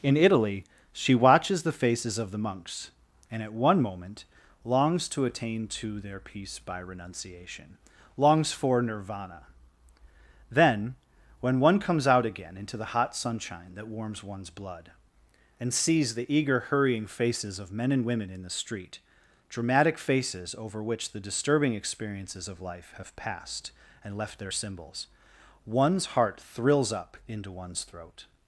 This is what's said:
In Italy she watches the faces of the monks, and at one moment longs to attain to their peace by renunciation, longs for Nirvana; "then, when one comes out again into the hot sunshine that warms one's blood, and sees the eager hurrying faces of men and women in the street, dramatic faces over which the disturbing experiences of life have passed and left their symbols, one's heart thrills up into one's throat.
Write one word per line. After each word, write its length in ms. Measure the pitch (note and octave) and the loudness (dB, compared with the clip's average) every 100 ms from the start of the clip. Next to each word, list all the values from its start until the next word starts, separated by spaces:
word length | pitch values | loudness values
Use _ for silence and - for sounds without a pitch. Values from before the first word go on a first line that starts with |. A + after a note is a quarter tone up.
In 140 | C#3+ C#3+ | 4 6
Italy 480 | F#3+ E3 G#2+ G2 - _ _ | 8 6 4 -2 -10 _ _
she 240 | - - | -4 4
watches 480 | B2 B2+ D#3+ - F#3 | 8 10 8 6 0
the 80 | D#3+ | -2
faces 460 | - B2 A#2 A#2 A2 | 0 0 2 -2 -4
of 140 | G#2 | -4
the 60 | G#2 | -4
monks, 540 | G#2+ F#2+ E2 - - _ _ _ _ | -4 -6 -12 -14 -14 _ _ _ _
and 120 | A2+ | -10
at 100 | G#2+ | -8
one 280 | A2+ C#3 F#3+ | 2 4 6
moment 440 | A#2 F#2 F2+ G#2+ - _ _ _ | 2 -2 -14 -16 -20 _ _ _
longs 420 | A#2 B2+ D3+ F3 - | 0 2 4 2 -2
to 160 | - | -2
attain 420 | B2+ - A2+ A2+ G#2+ | -2 -2 -6 -6 -6
to 320 | - A2 G#2 | -8 -8 -8
their 200 | G2+ G2 | -10 -12
peace 400 | - G#2 F#2+ - | -12 -12 -12 -12
by 200 | - F2+ | -10 -10
renunciation, 960 | F2+ F2+ F2+ F2+ F#2+ F2 F2+ - - - _ _ - - | -10 -12 -12 -12 -14 -14 -16 -16 -18 -20 _ _ -16 4
longs 340 | D3 D#3 D#3 | 6 6 2
for 300 | - C3+ B2 | 0 2 2
Nirvana; 640 | A#2+ G#2+ G2 G2+ F#2+ E2+ - - - _ - _ - _ - - - | 2 -4 -8 -10 -10 -14 -20 -20 -20 _ -20 _ -20 _ -20 -20 -2
"then, 460 | A#2+ D#3+ G#2+ A2 C3 _ _ _ - | 4 4 4 -4 -10 _ _ _ -4
when 200 | B2 C3 | 0 4
one 200 | D3 G3+ | 6 4
comes 280 | G3 E3 C3+ | 2 2 6
out 180 | B2+ | 4
again 320 | A#2 G2 E2 F2+ | 4 -6 -14 -12
into 200 | G2+ A2+ | -10 -8
the 140 | A2 | -4
hot 240 | A#2+ B2+ | 0 0
sunshine 600 | - B2 A2+ - F2 F2+ | -2 -4 -4 -8 -12 -14
that 120 | F2+ A2 | -16 -10
warms 360 | A2 A2 G2+ | -8 -8 -10
one's 260 | G2 G2 F#2 | -10 -12 -12
blood, 420 | - G2 E2+ - - _ _ _ _ _ _ | -12 -12 -12 -16 -20 _ _ _ _ _ _
and 120 | B2 | -4
sees 440 | - - E3 C3 | 0 2 4 2
the 100 | A2+ B2 | -2 0
eager 320 | D3 C#3+ B2+ - | 2 4 2 2
hurrying 340 | C#3+ C#3 A2+ | 2 4 2
faces 540 | G#2+ - A#2+ A#2 G#2 F#2+ | -4 -2 0 0 -6 -10
of 120 | F#2 | -8
men 200 | G#2 B2+ | -4 0
and 120 | C3+ | 0
women 280 | A2+ A#2+ G2 | 0 -2 -4
in 100 | F#2 | -10
the 80 | F#2 | -8
street, 520 | - - G#2+ F2+ - _ _ _ _ _ | -8 -6 -10 -10 -20 _ _ _ _ _
dramatic 500 | - A#2 C3+ D#3 D#3+ | -4 4 4 4 2
faces 560 | - C3+ B2 F#2 F2+ | 0 0 0 -8 -10
over 260 | - A2 G#2+ | -10 -10 -6
which 300 | G#2+ A2+ - | -4 -4 -4
the 80 | G#2+ | -10
disturbing 560 | G2+ - - D3+ C#3+ | -6 -4 2 4 2
experiences 720 | A2 - - G#2+ G2+ F#2+ F#2+ F2 | 0 -6 -8 -8 -8 -10 -12 -12
of 120 | F2+ | -10
life 360 | F#2 F2+ - - | -10 -10 -14 -16
have 180 | F#2+ | -16
passed 560 | - A2 F2 - - - _ - - | -10 -8 -8 -10 -12 -12 _ -20 -16
and 140 | G#2 G2+ | -12 -6
left 220 | G#2 - | -8 -8
their 140 | G2 | -8
symbols, 580 | - G#2+ F2+ E2 - - _ _ - - _ - | -6 -6 -10 -12 -14 -14 _ _ -20 -20 _ -2
one's 400 | A#2+ C#3 F#3+ - | 2 4 2 0
heart 260 | - G#2+ - | 2 2 0
thrills 520 | - - B2 C#3+ A2+ | -14 0 4 4 2
up 240 | G#2 E2 - - | -4 -8 -18 -12
into 240 | A2 G2 | -10 -10
one's 320 | F#2 F2+ E2+ | -12 -10 -10
throat. 460 | - E2+ E2 - - _ | -12 -16 -18 -20 -20 _